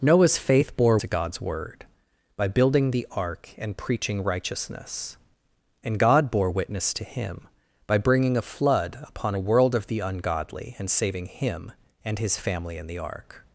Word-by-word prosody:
Noah's 170 +4 +7
faith 135 +2 +3
bore 115 -2 +6
to 105 - -1
God's 85 0 -3
word, - - -7 0.5
by 100 - 0
building 130 +6 +4
the 125 -2 -1
ark 85 -3 -5
and 105 -3 -6
preaching 105 -5 -2
righteousness, 90 -2 -5 0.7
and 110 -2 -3
God 140 +3 +6
bore 100 -5 +2
witness 95 0 -1
to - - -4
him - - -8 0.4
by 105 0 +3
bringing 130 +2 +4
a 120 - +2
flood - - 0
upon 105 -2 -4
a - - -1
world 120 +6 +4
of 110 -4 -1
the 110 0 -3
ungodly 90 -5 -5
and 95 -1 -6
saving 95 -2 0
him - - -5 0.3
and 110 -1 -4
his 105 -3 +1
family 85 -3 -5
in 80 - -11
the 85 +1 -8
ark. 85 - -11
105 Hz, 170 wpm, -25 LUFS, 95-125 Hz, 0.7 s, Noah's